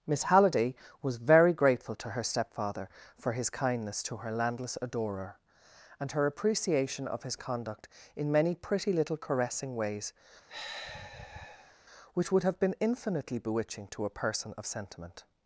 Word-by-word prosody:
Miss 150 -2 +1
Halliday 180 - +6 0.3
was 130 -4 -2
very 160 +8 +9
grateful 135 -7 +3
to - - -8
her 120 - -4
stepfather 105 -4 -3 0.3
for 125 - -2
his 125 -1 -1
kindness 120 -6 -2
to 120 - -5
her 110 +2 -7
landless 120 +2 -2
adorer, 105 -6 -5 0.6
and 140 0 -6
her 145 -2 +2
appreciation 145 -7 +1
of - - -6
his 125 -3 -3
conduct 120 -4 -7 0.3
in 150 0 -2
many 155 +4 +4
pretty 200 +4 -1
little 160 -1 +1
caressing 130 -2 -2
ways, 105 -2 -4 2.0
which 180 +1 -1
would 190 -1 +5
have 185 -1 +1
been 190 -1 +2
infinitely 210 - -1
bewitching 110 -2 -4
to 105 - -6
a 105 - -2
person 110 -1 -3
of 105 - -10
sentiment. 95 -6 -9
125 Hz, 150 wpm, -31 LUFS, 110-155 Hz, 2.0 s, very